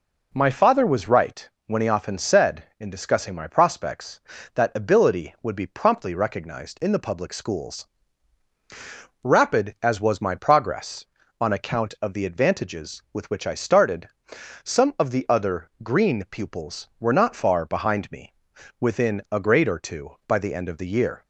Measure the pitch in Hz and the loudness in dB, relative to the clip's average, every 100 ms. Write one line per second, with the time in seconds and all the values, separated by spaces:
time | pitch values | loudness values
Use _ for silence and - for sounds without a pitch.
0 | _ _ _ 131 139 - 208 269 233 127 | _ _ _ 0 0 4 4 6 2 2
1 | 95 117 - - - _ - 110 113 107 | 4 4 4 -6 -20 _ -4 0 2 0
2 | - 95 - 196 120 - - _ 104 95 | -2 -6 4 4 4 -2 -18 _ -12 -10
3 | - 113 - 85 78 - 170 - 71 60 | 0 0 0 -10 -2 2 2 2 -8 -8
4 | - - _ - - - 113 107 101 208 | -16 -20 _ -20 -8 0 0 -2 2 4
5 | 165 95 76 _ 117 101 92 - - 120 | 6 2 -6 _ -6 -6 -8 -4 -4 -4
6 | 98 87 107 101 85 67 78 - 117 98 | -6 -4 -4 -4 -12 -14 -14 -6 -4 -2
7 | - 90 87 - - 90 64 - - _ | -4 -8 -8 -8 -6 -6 -6 -14 -18 _
8 | _ _ _ _ _ _ _ - - - | _ _ _ _ _ _ _ -20 -18 -18
9 | - _ 123 180 277 120 101 - 120 107 | -20 _ 2 4 4 2 -2 -2 -2 2
10 | 107 104 98 90 - 147 101 60 - - | 0 0 -4 -2 4 4 2 -8 -10 -16
11 | - _ _ _ 113 98 - 120 110 - | -20 _ _ _ 0 0 -2 -2 -2 -4
12 | 107 98 95 85 139 196 95 85 76 - | -6 -2 -4 0 0 0 -6 -8 -12 -16
13 | _ 107 - 101 92 80 - 190 156 85 | _ -10 -6 -6 -6 -8 4 4 4 -2
14 | - _ _ - - - - - 277 - | -10 _ _ -20 -18 -16 -2 2 2 2
15 | 143 127 - 113 101 90 - _ 110 147 | 0 0 2 2 2 -4 -8 _ -2 2
16 | 214 113 90 - 98 90 76 - - _ | 2 0 -4 -8 -8 -8 -10 -12 -18 _
17 | 113 147 233 - 101 87 82 95 104 104 | 2 4 2 0 2 2 0 -2 0 -2
18 | 92 69 - _ _ - - _ 120 110 | -4 -16 -18 _ _ -20 -20 _ -2 0
19 | 117 101 - 104 101 131 135 82 - 80 | -2 -2 -4 -2 4 4 4 -2 -8 -12
20 | 71 - - 107 98 80 90 82 92 110 | -12 -18 -2 -2 0 -6 -8 -8 -4 -2
21 | 104 - | -2 -4